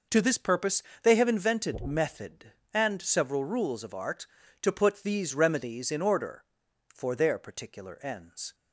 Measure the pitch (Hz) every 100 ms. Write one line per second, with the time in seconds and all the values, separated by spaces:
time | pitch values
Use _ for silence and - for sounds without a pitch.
0 | _ 220 214 - - 180 196 - - -
1 | 226 226 240 220 202 226 175 120 139 147
2 | 151 - 95 - - _ _ 214 220 196
3 | - 180 131 139 139 240 175 113 104 95
4 | 107 170 - _ - _ 196 180 202 -
5 | 208 208 165 135 160 147 120 117 123 151
6 | 196 190 90 - _ _ _ _ _ -
7 | 127 123 156 104 - - 113 - 95 85
8 | 139 104 85 - - _ _